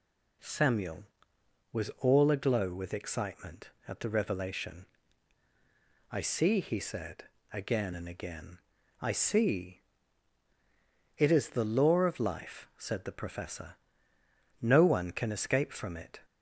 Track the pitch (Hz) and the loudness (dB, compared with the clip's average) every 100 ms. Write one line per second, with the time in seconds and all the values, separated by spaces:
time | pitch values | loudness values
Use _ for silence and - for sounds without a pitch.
0 | _ _ _ _ - - 147 113 90 82 | _ _ _ _ -14 2 2 2 -2 -8
1 | 104 _ _ _ _ _ _ 117 101 - | -14 _ _ _ _ _ _ -4 -4 0
2 | 127 139 147 143 139 120 95 90 92 104 | 4 6 6 4 2 2 0 -2 -6 -6
3 | - - 101 - 90 80 - _ - 98 | -6 -4 -6 -8 -16 -14 -20 _ -14 -6
4 | 117 107 101 95 95 - - 85 87 _ | -2 0 0 -2 -2 -6 -8 -12 -18 _
5 | _ _ _ _ _ _ _ _ _ _ | _ _ _ _ _ _ _ _ _ _
6 | _ 104 - - 170 220 - 104 - 92 | _ -6 -4 2 2 2 0 -6 -4 -8
7 | 82 85 - _ _ 107 98 113 98 87 | -10 -14 -20 _ _ -10 -2 -2 -2 -6
8 | 87 87 90 80 82 90 _ _ _ _ | -8 -8 -10 -10 -14 -20 _ _ _ _
9 | 120 107 - 208 220 98 90 - _ _ | -4 -2 2 2 2 0 -6 -16 _ _
10 | _ _ _ _ _ _ _ _ _ _ | _ _ _ _ _ _ _ _ _ _
11 | _ _ 147 160 - 123 107 117 147 175 | _ _ 4 4 2 -2 0 4 4 4
12 | 180 - 104 80 - - - _ - 101 | 2 2 -2 -2 -10 -16 -20 _ -8 -6
13 | 101 - 98 - 92 - 82 - _ _ | -6 -8 -8 -6 -8 -10 -14 -16 _ _
14 | _ _ _ _ _ _ 117 135 175 107 | _ _ _ _ _ _ 6 8 8 4
15 | 90 - 113 104 - 135 147 - 95 82 | 0 -4 -4 -4 0 0 0 -8 -8 -8
16 | - - - _ | -12 -18 -20 _